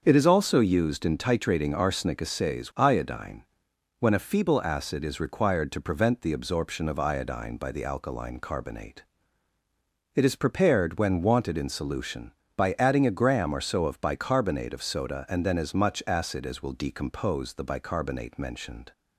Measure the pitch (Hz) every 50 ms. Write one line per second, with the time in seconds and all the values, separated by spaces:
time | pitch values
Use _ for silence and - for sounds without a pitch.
0 | _ - 139 147 135 170 180 202 202 - - 139 113 92 90 87 82 78 71 -
1 | - 85 80 - - 127 123 113 - 117 90 80 73 73 73 80 92 95 92 -
2 | - 90 76 - 82 - - - 98 78 65 62 60 - _ - 127 143 127 87
3 | 71 62 62 57 50 50 50 55 - _ _ _ _ _ _ _ _ _ _ _
4 | - 113 104 98 - - - 202 196 175 156 120 - 82 76 71 - - - 71
5 | 73 78 73 - 80 - - - 113 101 92 82 76 69 - 78 - - 80 71
6 | 110 117 123 - - 82 73 64 62 - 90 82 80 - - - 82 78 71 73
7 | 71 76 73 67 64 62 64 58 57 57 58 57 - 65 62 73 64 67 71 69
8 | - - 64 58 58 60 60 65 - - 76 65 60 64 57 55 52 53 _ -
9 | - _ _ _ _ _ _ _ _ _ _ _ _ _ _ _ _ _ _ _
10 | _ _ _ - 127 135 - _ - 120 - - 190 175 135 101 87 80 82 -
11 | 107 98 95 87 82 107 117 123 110 - 80 80 69 67 - - 78 71 71 65
12 | - - - 60 58 - _ _ _ _ _ - 98 95 90 - 123 135 139 143
13 | 139 123 92 87 120 131 135 117 85 76 71 67 - - - 95 82 73 67 _
14 | - 78 71 - - - 131 131 117 95 73 65 60 58 62 65 - - - 71
15 | 67 64 69 67 67 - 95 87 85 95 90 85 78 73 - 98 101 101 - -
16 | - - 90 85 80 - - 69 65 64 64 - - 69 67 - 73 69 - -
17 | 71 64 - - - 104 80 69 65 62 - - 67 - 71 67 - - 90 82
18 | 73 69 67 64 58 60 - - 69 64 60 - - - 58 57 58 - _ _
19 | _ _ _